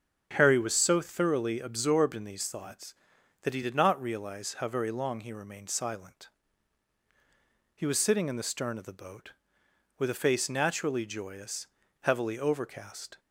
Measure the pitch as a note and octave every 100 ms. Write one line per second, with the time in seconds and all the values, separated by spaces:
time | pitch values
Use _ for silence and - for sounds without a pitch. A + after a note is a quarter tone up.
0 | _ _ _ - C#3+ B2+ A2+ - - F3
1 | D#3+ - F3 C#3 A#2 A#2 B2+ A2+ C#3 D#3
2 | D3+ A2+ G#2 G2 - G#2+ F#2+ - - -
3 | _ _ _ _ D3 C3 B2 - F3+ C#3+
4 | B2 G#2+ G2+ G2+ G#2 - A#2+ B2 A2 A#2
5 | C3+ A2+ A#2 G#2+ G2+ G2+ G2+ - A#2+ G#2+
6 | F#2 _ - _ _ _ _ _ _ _
7 | _ _ _ _ _ _ _ _ D3+ C3
8 | - G#3 D#3+ A#2+ - - B2 A2+ F#2+ G2
9 | F#2+ G2+ - - _ _ _ _ _ _
10 | B2+ A#2+ D3 B2+ - C3 D#3 - D#3 C3
11 | A2 G#2 F#2+ G2 G2+ - - _ _ _
12 | - B2 A2+ A#2 C#3+ D3 A#2+ - G#2 -
13 | - - _